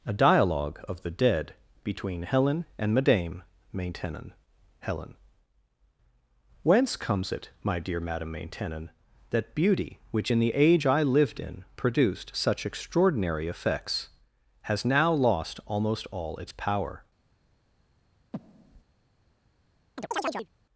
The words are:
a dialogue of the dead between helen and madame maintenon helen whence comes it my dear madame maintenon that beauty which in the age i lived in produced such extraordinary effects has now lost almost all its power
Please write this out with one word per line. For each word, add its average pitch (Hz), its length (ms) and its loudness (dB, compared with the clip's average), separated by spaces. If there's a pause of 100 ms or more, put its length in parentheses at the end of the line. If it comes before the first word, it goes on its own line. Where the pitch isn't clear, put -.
a 110 100 -4
dialogue 101 720 2
of 92 140 -6
the 87 100 -6
dead 85 420 2 (300)
between 92 400 -6
helen 139 420 0 (140)
and 107 160 0
madame 95 480 2 (280)
maintenon 90 640 -6 (460)
helen - 340 -6 (1500)
whence 226 320 4
comes 98 360 -2
it - 200 -6 (100)
my 90 180 0
dear 85 200 -2
madame 82 320 -4
maintenon 80 580 -6 (400)
that 113 240 -2
beauty 165 460 0 (100)
which 107 220 -2
in 117 100 4
the 117 140 4
age 156 320 4
i 143 180 4
lived 139 380 2
in 80 240 -10 (120)
produced 117 600 0
such - 300 -2
extraordinary 98 800 0
effects - 640 -4 (520)
has 107 220 -2
now 147 260 4
lost 120 540 2
almost 107 460 -2
all 82 260 -6
its - 160 -12
power - 520 -4 (3750)